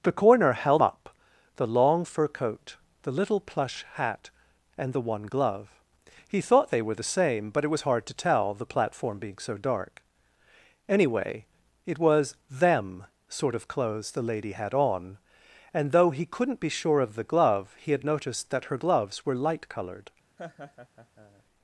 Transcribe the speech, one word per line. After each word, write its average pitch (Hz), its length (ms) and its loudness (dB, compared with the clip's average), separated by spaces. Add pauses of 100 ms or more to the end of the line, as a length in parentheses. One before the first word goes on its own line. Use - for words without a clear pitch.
The 180 80 2
Coroner 202 420 6
held 143 280 4
up, - 300 2 (460)
the 127 100 0
long 135 380 4
fur 156 220 -2
coat, - 500 -8 (260)
the 139 80 -6
little 196 280 -2
plush - 460 -6 (100)
hat, - 360 -6 (480)
and 131 160 -4
the 139 60 0
one 107 260 -6
glove. 104 480 -4 (520)
He 202 140 -2
thought - 300 4
they 120 100 2
were 110 140 -4
the 113 80 -8
same 113 480 -2
but 143 120 0
it 151 80 -2
was 151 120 -2
hard 120 240 0
to - 80 -12
tell, 107 400 0
the 104 100 -8
platform 110 540 -4
being 98 180 -12
so 104 220 -10
dark, 107 420 -4 (880)
anyway, 117 560 0 (400)
it 156 140 -6
was 151 360 4 (140)
them 131 560 2 (240)
sort 131 260 -4
of 113 120 -8
clothes 110 460 -4
the 131 100 -4
lady 107 300 -4
had 104 200 -6
on, 98 460 0 (520)
and 147 220 -2
though 175 160 6
he 151 160 -4
couldn't 247 360 -4
be 160 80 -4
sure 147 320 2
of 107 140 -2
the 113 80 -6
glove 110 560 2
he - 120 -6
had 135 140 0
noticed 143 440 -4
that 131 160 -4
her 135 140 -6
gloves 123 500 -2
were 135 100 -2
light 151 320 -4
colored. 98 440 -12 (1500)